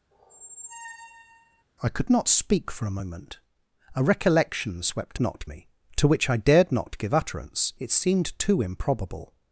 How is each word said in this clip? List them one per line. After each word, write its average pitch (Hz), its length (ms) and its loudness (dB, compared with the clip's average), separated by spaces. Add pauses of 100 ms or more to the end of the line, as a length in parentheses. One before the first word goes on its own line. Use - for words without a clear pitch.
(1800)
I 120 80 -2
could - 200 -4
not - 180 2
speak - 460 0
for - 140 -8
a 101 120 -4
moment. 90 420 -10 (560)
A 131 80 0
recollection 151 800 0
swept - 380 -6
not - 260 -2
me - 240 -14 (280)
to - 100 6
which 147 240 4
I 123 60 2
dared 151 340 6
not - 280 -2
give 107 140 -2
utterance, - 680 -2
it 135 100 -6
seemed - 480 0
too 190 240 2
improbable. 92 720 -4 (180)